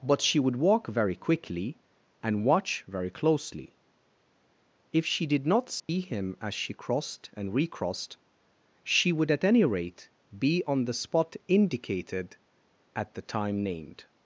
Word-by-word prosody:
But 140 +2 +3
she 155 - +5
would 130 -3 +2
walk 200 - +4
very 105 -6 0
quickly 160 - -2 0.4
and 105 -1 0
watch 180 +9 +3
very 95 -1 -5
closely. 155 - -1 1.2
If 160 +1 +2
she 170 - +1
did 145 -2 +1
not 230 +10 +3
see 175 +3 -3
him 100 - -5
as - - -5
she - - -3
crossed - - -4
and 100 -2 -7
recrossed, 150 +7 -3 0.7
she 180 - +5
would 160 -1 +2
at 150 - +1
any 220 +4 +7
rate 90 - -2 0.3
be 155 - +2
on 140 -3 +1
the 120 - -3
spot 165 +7 0
indicated 115 - 0 0.6
at - - -5
the - - -9
time 105 -2 -3
named. 85 -6 -7
140 Hz, 145 wpm, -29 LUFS, 100-165 Hz, 1.2 s, any